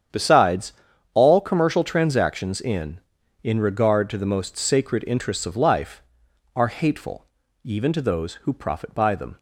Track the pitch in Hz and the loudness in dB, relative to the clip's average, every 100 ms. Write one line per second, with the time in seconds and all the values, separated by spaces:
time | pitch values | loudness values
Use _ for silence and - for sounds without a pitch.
0 | _ 107 - 151 95 90 - _ _ _ | _ -6 4 6 6 0 -6 _ _ _
1 | _ 113 135 185 196 180 165 175 165 170 | _ 4 6 6 2 0 2 0 0 0
2 | 160 131 82 - 95 92 120 95 78 90 | 0 2 0 -2 -6 -6 -4 -4 -6 -12
3 | _ _ _ _ 113 110 107 101 110 104 | _ _ _ _ -4 0 0 2 2 2
4 | 104 104 98 98 92 - - 135 131 113 | 0 -4 -2 -2 -4 -8 0 0 0 -4
5 | - 120 - 98 90 95 156 87 - - | -2 -4 -4 -6 -6 0 2 2 -2 -16
6 | _ _ _ _ _ - 117 - 160 147 | _ _ _ _ _ -2 -2 0 -2 -2
7 | - - _ _ _ _ 117 104 135 165 | -10 -14 _ _ _ _ -6 -2 -2 0
8 | 123 85 82 - - 127 - 76 - - | 0 -2 -4 -6 -6 -6 -6 -8 -8 0
9 | 107 101 64 - | 0 0 -8 -12